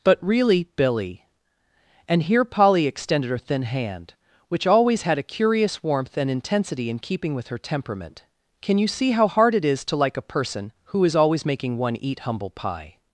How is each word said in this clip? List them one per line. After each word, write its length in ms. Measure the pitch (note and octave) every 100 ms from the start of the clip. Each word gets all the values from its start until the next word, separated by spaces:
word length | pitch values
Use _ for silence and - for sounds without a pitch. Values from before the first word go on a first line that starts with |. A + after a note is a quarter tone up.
But 140 | - F#3
really, 400 | F3+ A#3 B3 F3+ E3+
Billy," 520 | - C3 A#2 F#2 F2+ _ _ _ _ _ _ _ _ -
and 160 | E3+
here 200 | D#3+ A#3
Polly 440 | B3 - G3 F#3 C#3+
extended 420 | - - D3+ B2
her 80 | B2
thin 260 | - C#3
hand, 520 | B2 C3+ A2+ F2+ E2+ _ _ _ _
which 160 | E3+
always 380 | F#3 G#3+ A#3+ A3+
had 140 | F3 C#3+
a 60 |
curious 600 | - - A3 A3 G#3+ -
warmth 340 | D#3+ C#3 B2+ -
and 120 | C3+
intensity 600 | C3 - G#3 F#3+ C3 A#2
in 100 | A#2
keeping 360 | - F#3 D#3+
with 120 | C3+ -
her 100 | A#2+
temperament, 680 | - D3+ - G2+ E2 - _ _ _ _
"can 160 | - G3+
you 100 | G#3+
see 240 | - C4
how 160 | A3+ G#3+
hard 260 | - A#3
it 100 | A3
is 200 | D3+ C#3 -
to 100 | D3
like 200 | C#3 C3
a 60 |
person 500 | - D3+ B2+ G#2+ G2+ _ -
who 180 | G3+
is 120 | F3 D#3+
always 280 | D#3 D#3+
making 320 | D3+ C#3 C3 A#2
one 180 | B2 A#2
eat 240 | C3+ C3+
humble 300 | - A2+ G2
pie?" 460 | - G2+ E2+ D#2 _ _